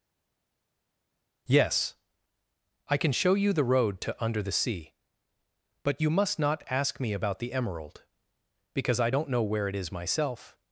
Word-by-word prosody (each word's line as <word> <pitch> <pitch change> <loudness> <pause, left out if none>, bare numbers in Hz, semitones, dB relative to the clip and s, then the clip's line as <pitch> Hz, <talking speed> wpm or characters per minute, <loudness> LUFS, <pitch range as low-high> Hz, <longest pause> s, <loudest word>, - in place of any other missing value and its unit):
Yes, - - +4 0.9
I 145 - +4
can 140 -2 +1
show 185 +8 +4
you 200 0 +3
the 150 - +2
road 120 -7 +2
to - - -4
under 110 -2 -1
the 100 - -5
sea; 85 -11 -1 0.9
but 145 +2 -1
you 155 - +3
must 190 +2 +1
not 150 +1 0
ask 140 +2 0
me 120 -5 -2
about 100 -1 -2
the 120 +2 -6
emerald, 90 - -5 0.7
because - - 0
I 115 -1 +2
don't 140 +4 0
know 120 -3 +1
where 105 -1 -1
it 100 - -4
is 95 -4 -4
myself. 120 - -3
125 Hz, 155 wpm, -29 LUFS, 100-145 Hz, 0.9 s, Yes